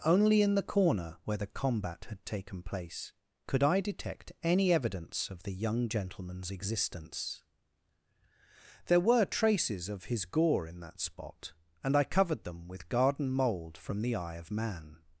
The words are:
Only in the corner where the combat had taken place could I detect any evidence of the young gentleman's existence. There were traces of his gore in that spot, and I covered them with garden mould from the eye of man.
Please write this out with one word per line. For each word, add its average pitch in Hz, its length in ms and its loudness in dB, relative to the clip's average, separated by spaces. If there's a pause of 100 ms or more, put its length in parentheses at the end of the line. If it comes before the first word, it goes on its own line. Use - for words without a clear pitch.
Only 208 380 6
in 202 140 2
the 196 80 0
corner 110 600 2
where 107 120 0
the 101 80 -2
combat 101 600 -2
had - 200 -10
taken 95 380 -6
place - 500 -8 (320)
could 127 160 2
I 165 200 4
detect - 500 -6 (100)
any 180 320 4
evidence 98 560 -2
of 90 140 -12
the 101 80 -4
young 110 380 0
gentleman's 92 600 -4
existence. 92 920 -6 (1400)
There 175 120 6
were 220 260 6
traces 110 640 0
of 101 160 -6
his 117 200 -2
gore 156 400 2
in 85 140 -10
that 82 200 -10
spot, - 540 -10 (300)
and 139 120 0
I 143 80 6
covered 170 420 2
them 85 220 -8
with 92 220 -10
garden 135 400 2
mould 107 480 0
from 104 240 -4
the 120 140 0
eye 85 220 -4
of 82 120 -12
man. 92 540 -4 (160)